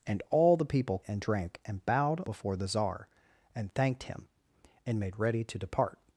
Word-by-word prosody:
And 105 -2 -2
all 170 +3 +8
the 160 - +1
people 130 -10 0
and 105 -1 -4
drank 100 -4 -2
and 95 -3 -8
bowed 145 - +2
before 100 -2 -4
the 95 0 -4
Tsar 105 -1 -1 0.5
and 105 -6 -6
thanked 135 -1 +1
him, - - -12 0.6
and 115 -3 -1
made 95 0 -5
ready 115 +1 +1
to 115 - -8
depart. - - -1
110 Hz, 185 wpm, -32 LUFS, 100-135 Hz, 0.6 s, all